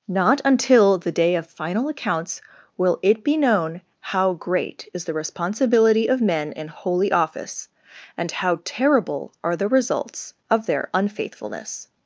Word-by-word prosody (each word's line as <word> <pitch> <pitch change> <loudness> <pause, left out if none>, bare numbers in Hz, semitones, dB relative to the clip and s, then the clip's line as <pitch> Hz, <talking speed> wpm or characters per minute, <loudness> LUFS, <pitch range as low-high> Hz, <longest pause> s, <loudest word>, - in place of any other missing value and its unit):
Not 195 +9 +2
until 245 -7 +6
the 175 -1 -4
day 170 +1 +2
of 165 -1 -3
final 175 - -4
accounts 210 - -4 0.4
will 180 -1 +1
it 210 +3 +3
be 295 +1 +1
known 190 - +1 0.2
how 190 -1 0
great 180 +1 -4
is 180 -2 -6
the 165 - -4
responsibility 220 - +2
of 260 -1 +1
men 160 -8 0
in 155 -1 -9
holy 185 +3 -1
office, 160 -4 -2 0.5
and 170 -1 -3
how 180 -3 -1
terrible 255 - 0
are 170 +1 -1
the 200 - -1
results 260 +1 -1
of 225 0 +2
their - - -2
unfaithfulness. 205 +3 -4
190 Hz, 150 wpm, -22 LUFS, 170-225 Hz, 0.5 s, until